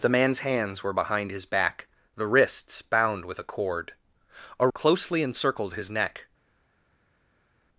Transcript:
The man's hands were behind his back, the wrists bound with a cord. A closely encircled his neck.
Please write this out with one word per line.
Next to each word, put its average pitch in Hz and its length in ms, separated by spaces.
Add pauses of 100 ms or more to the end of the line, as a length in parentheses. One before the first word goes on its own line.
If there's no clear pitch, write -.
The 131 80
man's 127 300
hands 110 420
were 98 120
behind 101 360
his 95 160
back, 95 400 (300)
the 107 100
wrists - 560
bound 110 420
with 90 140
a 92 60
cord. 90 480 (680)
A 127 120
closely 170 500
encircled 127 520
his 98 160
neck. 107 380 (1500)